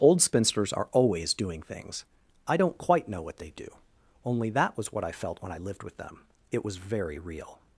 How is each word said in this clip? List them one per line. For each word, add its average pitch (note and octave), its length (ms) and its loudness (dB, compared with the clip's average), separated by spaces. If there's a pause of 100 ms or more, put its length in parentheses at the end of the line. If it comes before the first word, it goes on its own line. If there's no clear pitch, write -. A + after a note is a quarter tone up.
Old E3 180 8
spinsters A2 540 2
are G2+ 200 -4
always F#2+ 420 4
doing E2+ 260 -6
things. - 440 -12 (420)
I D#3 100 2
don't F3 220 2
quite - 320 2
know F#2 120 -6
what D#2 180 -10
they D#2 100 -12
do. - 180 -14 (580)
Only A#2 260 0
that D3+ 260 0
was - 160 -6
what G#2 100 -2
I E2 80 -4
felt E2+ 320 -8
when F#2+ 80 -10
I E2+ 60 -10
lived F#2+ 260 -10
with - 140 -14
them. - 260 -14 (300)
It A#2+ 100 -2
was G2+ 140 -6
very F#2 420 -4
real." D#2+ 400 -12 (180)